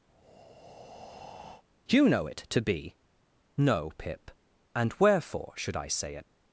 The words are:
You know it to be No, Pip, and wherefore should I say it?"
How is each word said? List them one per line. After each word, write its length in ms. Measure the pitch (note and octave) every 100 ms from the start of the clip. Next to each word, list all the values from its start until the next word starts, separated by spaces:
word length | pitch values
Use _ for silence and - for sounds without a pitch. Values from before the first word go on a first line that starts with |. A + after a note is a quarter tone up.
| _ _ _ - - - - - - - - - - - - - _ _ -
You 200 | B3+ C#4
know 180 | A#2 D2+
it 180 | - -
to 120 | B2+
be 340 | A2 E2+ C#2+ _ _ _ _ _ _ -
No, 340 | C#3+ F#2+ D2+ -
Pip, 340 | F2+ - - _ _ _ _
and 180 | A#2+ A#2 -
wherefore 540 | G#3 G3 - - - -
should 200 | - F2
I 120 | C#2+
say 280 | - D#2 D2
it?" 100 | - _ _